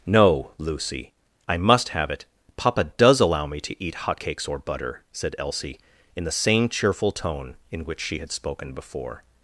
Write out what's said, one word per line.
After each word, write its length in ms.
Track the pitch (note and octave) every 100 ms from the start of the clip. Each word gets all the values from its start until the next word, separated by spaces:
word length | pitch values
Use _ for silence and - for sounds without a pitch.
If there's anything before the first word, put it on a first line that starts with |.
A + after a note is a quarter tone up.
"No, 460 | - A2 G2+ D2 - -
Lucy, 540 | D#2+ D2+ - C2+ - _ _ _ -
I 100 | F2
must 320 | G2 A#2+ -
have 220 | F2+ D2+
it. 140 | C#2+ - _ _ -
Papa 280 | B2 - D#2+ -
does 240 | A#2+ C3+
allow 260 | F2 D#2 D2+
me 140 | D2
to 200 | - -
eat 120 | F2
hot 260 | - - D#2+
cakes 300 | - D2 -
or 100 | C#2+
butter," 440 | - C2+ B1+ - _
said 220 | - D#2+ -
Elsie, 420 | - - D2+ - _ _ _
in 80 | -
the 80 | E2+
same 380 | - - A2 A#2
cheerful 420 | - G#2+ F#2+ G#2
tone 460 | - F2 D2 C2 - _
in 120 | E2
which 180 | D#2+ D#2+
she 200 | - D2
had 120 | D#2
spoken 420 | - D#2 - C#2+
before. 520 | B1+ - C#2+ B1 A1+ _ _